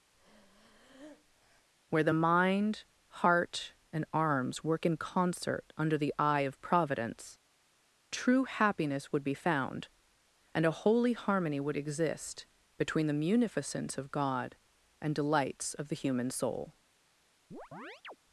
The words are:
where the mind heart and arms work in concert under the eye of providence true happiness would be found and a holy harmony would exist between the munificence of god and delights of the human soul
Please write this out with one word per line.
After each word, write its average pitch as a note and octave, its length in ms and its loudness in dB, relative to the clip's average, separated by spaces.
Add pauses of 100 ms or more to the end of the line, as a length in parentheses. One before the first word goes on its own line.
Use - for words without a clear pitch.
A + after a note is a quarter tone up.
(1900)
where D#3+ 140 2
the D#3 100 4
mind F#3 720 2 (240)
heart - 640 0 (180)
and D#3 220 -4
arms D3 500 0
work D#3+ 220 -2
in E3 120 2
concert - 800 -4
under D#3 220 0
the D3 220 -2
eye D3 220 2
of C3+ 200 -4
providence C#3 760 -2 (760)
true B3+ 340 2
happiness D#3+ 680 0
would C#3+ 120 0
be C#3+ 100 -2
found C#3+ 540 -2 (680)
and E3 120 2
a D#3+ 60 4
holy A#3+ 420 4
harmony E3+ 460 0
would D3 180 -2
exist D3 680 -4 (320)
between D#3 300 0
the D3 60 2
munificence D3+ 840 0
of C3+ 140 -8
god C3 440 -2 (460)
and D3+ 140 -2
delights D3 580 0
of D3 140 -10
the D#3+ 80 -4
human B2+ 360 -2
soul - 440 -4 (1600)